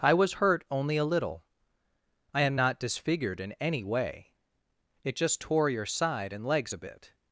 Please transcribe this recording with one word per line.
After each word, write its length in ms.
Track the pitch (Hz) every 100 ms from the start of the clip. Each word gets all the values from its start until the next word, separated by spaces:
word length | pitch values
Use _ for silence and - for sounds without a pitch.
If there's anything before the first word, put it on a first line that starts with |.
I 120 | 139
was 180 | 170 190
hurt 300 | - 196 170 -
only 260 | 139 143 151
a 80 |
little. 380 | 151 170 107 82 _ _ _ _ _ _ _ _ _
I 80 | 143
am 160 | 143 135
not 240 | 127 127
disfigured 600 | 120 - - 165 117 90
in 140 | 95 -
any 240 | 151 147
way. 480 | 95 120 101 87 - _ _ _ _ _ _ _
It 100 | 139
just 260 | - 165 -
tore 280 | - 156 147
your 180 | 117 104
side 460 | - 165 127 98
and 140 | 101 117
legs 280 | 151 120
a 60 | 87
bit. 340 | 82 - - _ _